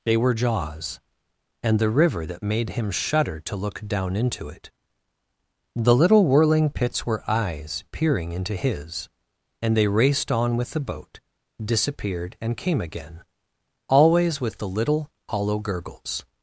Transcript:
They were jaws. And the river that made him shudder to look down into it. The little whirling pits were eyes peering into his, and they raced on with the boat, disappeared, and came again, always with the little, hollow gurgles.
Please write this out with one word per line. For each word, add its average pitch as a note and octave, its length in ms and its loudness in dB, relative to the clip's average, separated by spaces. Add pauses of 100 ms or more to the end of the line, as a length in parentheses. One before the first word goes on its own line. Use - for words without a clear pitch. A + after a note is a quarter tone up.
They A2+ 140 2
were B2 160 2
jaws. G2 640 -4 (640)
And A2 140 2
the A2 120 2
river A2+ 360 2
that E2+ 180 -8
made G#2+ 280 -2
him G#2+ 200 -4
shudder G2 500 -2
to - 160 -8
look G2+ 300 -6
down F#2+ 300 -2
into A#2 320 -2
it. - 220 -16 (1040)
The A#2+ 180 6
little F#3 300 6
whirling D#3 460 4
pits - 360 -2
were A2+ 240 -2
eyes E2+ 640 -4
peering F#2+ 420 0
into F#2 220 -4
his, F2+ 540 -4 (520)
and A2+ 160 2
they G#2+ 120 4
raced B2 420 2
on A#2+ 260 0
with A#2+ 140 -2
the D3+ 100 -4
boat, - 380 -10 (440)
disappeared, G#2 760 -2
and A2+ 160 -2
came D#3+ 240 -2
again, E2 420 -10 (680)
always E3 520 4
with A#2 180 -4
the G2+ 100 -4
little, C#3+ 420 0 (180)
hollow G#2 300 0
gurgles. - 680 -6 (180)